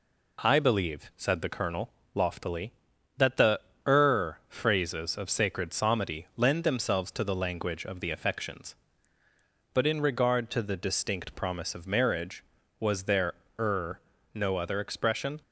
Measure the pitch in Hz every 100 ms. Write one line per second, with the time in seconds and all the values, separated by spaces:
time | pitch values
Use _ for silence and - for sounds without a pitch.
0 | _ _ _ - 113 143 139 104 87 76
1 | - _ - 90 85 - 90 85 113 _
2 | _ 101 87 - 95 85 104 _ _ _
3 | _ - 131 - 113 107 _ _ - 143
4 | 147 117 85 - _ - 117 101 85 85
5 | 82 - 95 - 104 - 85 - 110 113
6 | 98 78 - - 123 160 160 127 - 95
7 | 92 - 101 95 90 87 90 82 - 92
8 | 90 80 104 - - - - - _ _
9 | _ _ _ _ _ _ _ - 143 156
10 | 147 123 123 123 117 127 104 95 95 -
11 | - 95 - - 92 87 82 90 90 104
12 | 123 85 87 - _ _ _ _ 107 98
13 | 98 98 87 - _ - 110 98 85 90
14 | _ _ _ 110 98 92 87 101 104 -
15 | 113 110 139 156 _